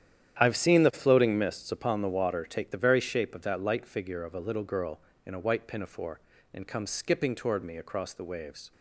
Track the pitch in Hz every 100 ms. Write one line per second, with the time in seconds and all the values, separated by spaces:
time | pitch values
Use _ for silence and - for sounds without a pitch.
0 | _ _ _ - 120 113 170 170 156 -
1 | 139 131 117 107 95 - - - 123 107
2 | 98 92 90 87 80 - - 98 123 127
3 | - 123 101 90 101 92 101 117 - 113
4 | 92 87 85 90 90 107 101 98 87 76
5 | _ _ - 95 101 113 - 113 92 -
6 | 87 78 _ _ _ - 95 117 101 -
7 | - 170 139 117 123 104 85 82 - 101
8 | 90 - 87 87 76 - - _